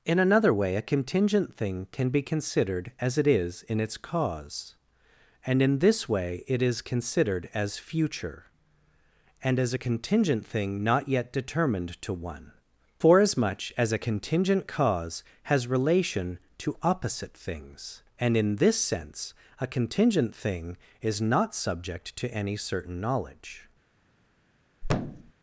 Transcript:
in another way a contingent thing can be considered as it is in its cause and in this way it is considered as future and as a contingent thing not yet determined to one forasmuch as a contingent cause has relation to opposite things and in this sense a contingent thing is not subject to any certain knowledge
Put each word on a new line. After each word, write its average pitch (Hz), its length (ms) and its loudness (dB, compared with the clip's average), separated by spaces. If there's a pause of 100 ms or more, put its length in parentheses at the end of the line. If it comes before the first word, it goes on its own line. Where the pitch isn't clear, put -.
in 170 140 2
another 196 340 6
way 98 240 2
a 107 60 2
contingent 190 720 0
thing 95 360 -4
can 127 180 -2
be 135 140 0
considered 101 760 -2
as 127 200 0
it 143 80 4
is 92 400 2
in 110 120 0
its 110 180 -4
cause 87 760 -6 (720)
and 131 160 2
in 135 180 4
this 208 280 4
way 90 400 -2
it 127 140 0
is 123 180 0
considered 117 720 -2
as 104 240 -2
future 143 680 -6 (1000)
and 127 160 2
as 123 140 0
a 127 120 -4
contingent 127 600 0
thing 101 380 -2
not 120 240 2
yet 127 260 -2
determined 127 680 -2
to 98 100 -4
one 85 380 -10 (480)
forasmuch 160 760 4
as 113 160 2
a 107 120 -2
contingent 175 680 0
cause 90 560 0 (200)
has 131 220 0
relation 127 760 0 (180)
to - 240 -6
opposite - 520 -2
things 73 680 -12 (160)
and 120 180 2
in 104 200 2
this 196 220 4
sense - 540 -6 (300)
a 127 60 -4
contingent 139 680 2
thing 85 400 -6 (240)
is 110 220 -2
not 131 340 2
subject 87 600 -6
to 123 160 -4
any 101 240 -4
certain 90 420 -6
knowledge 104 720 -6 (1700)